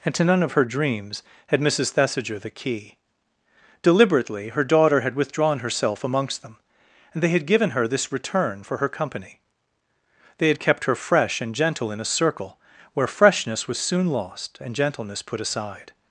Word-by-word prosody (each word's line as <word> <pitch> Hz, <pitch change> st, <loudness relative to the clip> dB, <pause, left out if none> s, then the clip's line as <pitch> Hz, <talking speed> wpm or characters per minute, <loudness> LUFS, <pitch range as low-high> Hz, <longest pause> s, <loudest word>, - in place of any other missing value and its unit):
And -, -, -2 dB
to 170 Hz, -, +3 dB
none 180 Hz, +1 st, +4 dB
of 155 Hz, -5 st, -1 dB
her 145 Hz, -2 st, +4 dB
dreams 115 Hz, -6 st, -3 dB, 0.2 s
had 145 Hz, -2 st, +2 dB
Missus 140 Hz, -2 st, +1 dB
Thesiger 130 Hz, -6 st, 0 dB
the 110 Hz, -, -10 dB
key. 110 Hz, -3 st, -8 dB, 0.9 s
Deliberately 155 Hz, -, +4 dB
her 135 Hz, +6 st, 0 dB
daughter 155 Hz, 0 st, +5 dB
had 130 Hz, +1 st, -3 dB
withdrawn 150 Hz, +1 st, 0 dB
herself 115 Hz, -2 st, -2 dB
amongst 135 Hz, 0 st, -2 dB
them, 110 Hz, -, -19 dB, 0.6 s
and 160 Hz, -, -6 dB
they 175 Hz, -, +3 dB
had 175 Hz, +1 st, +1 dB
given 220 Hz, -2 st, +3 dB
her 120 Hz, -3 st, 0 dB
this 135 Hz, +1 st, -2 dB
return 135 Hz, -, -2 dB
for -, -, -6 dB
her 140 Hz, 0 st, -1 dB
company. 130 Hz, -10 st, -8 dB, 1.0 s
They 160 Hz, -, +2 dB
had 150 Hz, -1 st, +3 dB
kept -, -, +1 dB
her -, -, +2 dB
fresh -, -, +1 dB
and 115 Hz, -2 st, -6 dB
gentle 150 Hz, -5 st, -1 dB
in 105 Hz, -, -8 dB
a 110 Hz, -, -7 dB
circle 105 Hz, -, -1 dB, 0.4 s
where -, -, 0 dB
freshness 180 Hz, -, +4 dB
was 125 Hz, -2 st, -4 dB
soon 180 Hz, +5 st, 0 dB
lost 100 Hz, -, -5 dB
and 120 Hz, -3 st, -10 dB
gentleness 115 Hz, -9 st, -3 dB
put 115 Hz, -2 st, -8 dB
aside. 105 Hz, -3 st, -6 dB
135 Hz, 180 wpm, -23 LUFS, 110-155 Hz, 1.0 s, daughter